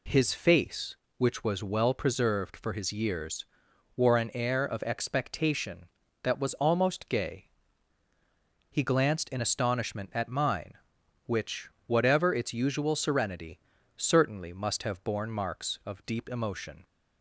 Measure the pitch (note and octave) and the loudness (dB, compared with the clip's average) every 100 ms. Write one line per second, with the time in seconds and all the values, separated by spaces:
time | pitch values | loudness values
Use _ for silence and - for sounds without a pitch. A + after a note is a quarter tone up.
0 | - C#3 B2+ - - E3 - - - - | 4 2 2 2 6 6 4 -8 -10 -12
1 | _ _ B2 - A2 G2 G2+ G#2+ A#2+ C3 | _ _ 0 2 -2 -2 -2 2 2 2
2 | C#3+ A#2+ A#2 G2+ F#2 - A2 G#2 F#2+ G#2 | 0 2 2 0 -4 -8 -6 -4 -4 -2
3 | A2 F2 D#2 - - _ _ _ _ - | -2 -2 -4 -8 -10 _ _ _ _ 2
4 | B2 A#2+ A#2 B2 A#2+ C3 C#3 A2 A#2 A2+ | 4 4 2 -2 0 0 -2 -2 -4 -4
5 | - C3+ - - D#3 D3 - F2 F2+ _ | -2 -2 -4 -2 0 0 -6 -10 -18 _
6 | _ _ B2+ B2 C3+ - D3+ F3 F#3 - | _ _ -2 0 -2 0 2 4 2 -2
7 | - A2+ E2 F2+ _ _ _ _ _ _ | -2 -2 -2 -8 _ _ _ _ _ _
8 | _ _ _ _ _ _ _ - B2+ C3 | _ _ _ _ _ _ _ -2 2 2
9 | C3+ D#3 - B2+ A#2 - B2 B2 A2 A2 | 4 0 -4 -4 -2 0 0 0 -2 -6
10 | G2 A#2 A#2 C3 D3 F#2 - - _ _ | -6 -4 -2 0 0 0 -6 -18 _ _
11 | _ _ - A2+ - - - _ - A#2 | _ _ 0 0 0 -8 -10 _ 0 4
12 | A#2+ D3+ F3 A#2+ - A#2 C3+ C#3 D3 D3+ | 4 4 2 0 -4 -2 -2 0 -2 0
13 | - C#3 G#2+ F2 E2 - _ _ _ - | 0 0 0 -4 -10 -14 _ _ _ -8
14 | - E3 - G#2 E2+ F2+ G#2 - A2+ F#2+ | 4 4 4 -2 -10 -4 -4 -2 -4 -4
15 | - G#2 A2 A2 F#2 D#2+ - - - G2 | -2 -2 -2 -2 -4 -4 -8 -8 -8 -10
16 | - A#2 - A#2+ G#2+ F#2+ - C#2+ - _ | -6 -6 -4 -4 -4 -4 -10 -14 -20 _
17 | _ _ | _ _